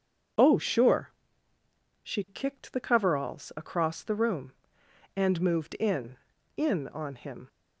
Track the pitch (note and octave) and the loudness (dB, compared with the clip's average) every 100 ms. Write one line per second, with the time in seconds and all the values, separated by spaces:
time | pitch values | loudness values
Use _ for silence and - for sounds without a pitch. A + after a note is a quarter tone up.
0 | _ _ _ - C#4+ G3+ - - B3 B2+ | _ _ _ 4 6 6 2 4 4 4
1 | - _ _ _ _ _ _ _ _ _ | 0 _ _ _ _ _ _ _ _ _
2 | - - F#3+ - C4+ _ - B3+ - A#3 | -8 -6 -6 -6 -6 _ -8 -8 0 2
3 | G3 C#3+ C#3 - - - - F3 D#3+ - | 4 0 -2 -8 -12 -12 -6 -2 -2 -4
4 | - G#3 A#3 E3 C3 _ _ _ _ _ | -6 -2 -2 -2 -8 _ _ _ _ _
5 | _ - F#3+ F3 F3+ E3+ D3+ - A3 D#3+ | _ -2 0 2 0 0 -4 -4 -2 -2
6 | A#2+ B2+ _ _ _ - D#4 F#3 C3+ D#3 | -4 -16 _ _ _ -4 -2 -2 -4 -8
7 | D3+ C#3 C#3+ A2+ B2+ _ _ _ | -8 -8 -10 -12 -16 _ _ _